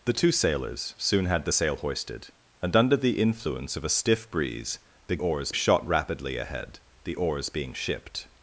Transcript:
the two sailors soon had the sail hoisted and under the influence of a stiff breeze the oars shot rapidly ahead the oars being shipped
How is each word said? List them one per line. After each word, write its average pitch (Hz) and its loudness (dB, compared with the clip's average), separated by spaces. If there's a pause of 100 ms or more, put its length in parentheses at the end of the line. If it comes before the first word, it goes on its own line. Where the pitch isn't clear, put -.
the 120 2
two 170 4
sailors 67 -2
soon 98 2
had 85 2
the 85 0
sail 78 0
hoisted 65 -6 (340)
and 90 2
under 127 6
the 127 2
influence 78 0
of 73 -6
a 78 -2
stiff - 2
breeze 60 -4 (300)
the 92 0
oars 78 0
shot 87 4
rapidly 73 -2
ahead - -8 (240)
the 87 -6
oars 76 -2
being 67 -4
shipped - -6 (140)